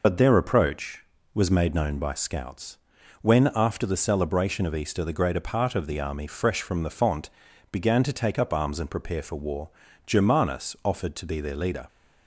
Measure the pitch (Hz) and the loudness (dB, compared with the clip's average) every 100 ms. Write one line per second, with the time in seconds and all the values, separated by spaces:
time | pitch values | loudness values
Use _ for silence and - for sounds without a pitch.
0 | 107 90 131 107 - 123 78 71 - - | 2 6 6 6 6 4 4 0 -12 -16
1 | _ _ _ 104 90 92 85 80 73 73 | _ _ _ -2 2 4 4 0 -2 -2
2 | 71 69 - 73 64 - - - _ _ | -4 -6 -6 -6 -8 -14 -18 -20 _ _
3 | - - 107 120 139 113 113 - 98 95 | -20 -4 4 6 6 4 0 0 -2 -2
4 | - 98 82 90 98 - 87 78 76 - | 0 2 2 0 0 -2 -2 -2 -6 -4
5 | 80 80 90 85 - 113 123 101 73 76 | -4 0 0 0 -4 -4 -2 -2 -4 -4
6 | 71 71 73 - 117 - - 87 78 - | -4 -6 -10 -2 -2 -2 -4 -4 -4 0
7 | 117 78 - _ - - _ 98 110 120 | 0 0 -8 _ -20 -20 _ -2 2 2
8 | 135 139 113 - 123 78 73 76 76 87 | 2 0 -2 -2 -2 -2 -2 -4 -6 -6
9 | - 80 - 76 73 71 78 _ - - | -6 -6 -6 -8 -6 -6 -10 _ -20 -20
10 | - 107 101 151 92 65 - - 101 92 | 0 2 4 4 0 -4 -10 -6 -4 -2
11 | 87 - 78 80 73 71 90 73 - _ | -6 -8 -8 -6 -4 -4 -4 -4 -10 _
12 | _ _ | _ _